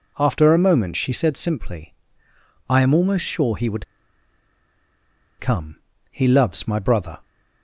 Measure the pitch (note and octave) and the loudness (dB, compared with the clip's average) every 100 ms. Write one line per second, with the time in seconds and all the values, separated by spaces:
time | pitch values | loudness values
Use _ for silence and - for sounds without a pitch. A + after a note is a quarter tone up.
0 | _ - C#3+ - D3+ E3 F#3+ D3+ F#2 F#2 | _ -2 -2 2 4 4 4 2 0 -4
1 | - B2 D#3+ C#3 F3 D#3 - E2+ D#2 _ | -2 0 0 0 -2 -2 -4 -6 -12 _
2 | _ _ _ _ _ _ - B2+ C3 D#3 | _ _ _ _ _ _ -2 2 4 2
3 | F#3 G3 - - B2+ G2+ A#2 G#2 - _ | 2 0 -2 0 -2 -2 -4 -4 -10 _
4 | _ _ _ _ _ _ _ _ _ _ | _ _ _ _ _ _ _ _ _ _
5 | _ _ _ _ - G2+ D#2 - _ _ | _ _ _ _ -4 -4 -6 -18 _ _
6 | _ - B2+ C3 A#2 - - G#2+ G2 A2 | _ -2 2 2 2 -2 -2 -4 0 -2
7 | E2+ D#2 _ _ _ _ | -2 -16 _ _ _ _